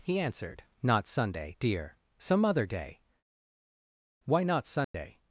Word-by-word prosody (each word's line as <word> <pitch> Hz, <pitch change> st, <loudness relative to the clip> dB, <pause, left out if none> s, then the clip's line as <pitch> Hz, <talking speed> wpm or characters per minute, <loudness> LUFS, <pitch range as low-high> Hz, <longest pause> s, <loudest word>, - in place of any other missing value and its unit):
He 180 Hz, +1 st, 0 dB
answered: 175 Hz, -, -5 dB, 0.2 s
"Not 110 Hz, -5 st, +3 dB
Sunday, 90 Hz, -, -2 dB
dear; 90 Hz, -, -1 dB, 0.2 s
some 190 Hz, +3 st, +4 dB
other 205 Hz, -, +3 dB
day!" -, -, -8 dB, 1.2 s
"Why 165 Hz, +5 st, +4 dB
not 170 Hz, -8 st, +1 dB
Sunday? -, -, -3 dB
125 Hz, 125 wpm, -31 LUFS, -, 1.2 s, some